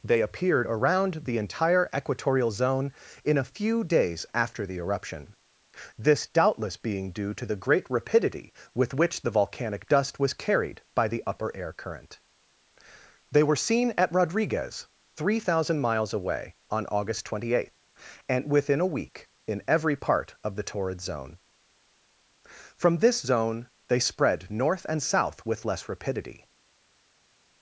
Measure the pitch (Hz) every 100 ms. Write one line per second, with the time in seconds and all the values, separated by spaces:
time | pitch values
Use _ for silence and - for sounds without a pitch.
0 | 110 117 107 - 185 147 143 110 131 185
1 | 196 160 135 117 104 - 165 180 180 -
2 | - 127 - 135 117 101 127 135 139 -
3 | - - - 151 131 - 208 226 180 165
4 | 92 85 - 117 117 - 92 90 87 98
5 | - 78 71 - _ _ _ - - -
6 | 107 147 - - 185 - 107 - 113 98
7 | 95 90 101 104 107 104 127 165 - 123
8 | - 226 165 73 - - - 117 127 135
9 | 170 - 120 107 101 - 113 101 - 139
10 | 135 - 139 - - 180 82 - _ -
11 | 113 113 - - 110 98 85 - 92 76
12 | - - _ _ _ _ _ _ - -
13 | - _ _ 147 151 151 - 233 247 -
14 | 180 180 170 190 185 95 65 - - _
15 | _ - 165 220 202 165 160 156 123 113
16 | 110 107 90 69 65 _ _ 107 104 104
17 | 101 107 - 107 117 117 - _ _ _
18 | - - - 127 151 143 143 139 185 139
19 | 67 - - _ - 104 - 160 156 143
20 | - 95 - - 110 101 - 104 95 92
21 | 90 76 65 90 _ _ _ _ _ _
22 | _ _ _ _ - - - _ 175 165
23 | 226 240 123 120 113 113 123 _ _ 123
24 | - - 135 87 95 107 139 180 - 156
25 | - 190 87 - 110 110 113 90 - 95
26 | - 117 64 58 _ _ _ _ _ _
27 | _ _ _ _ _ _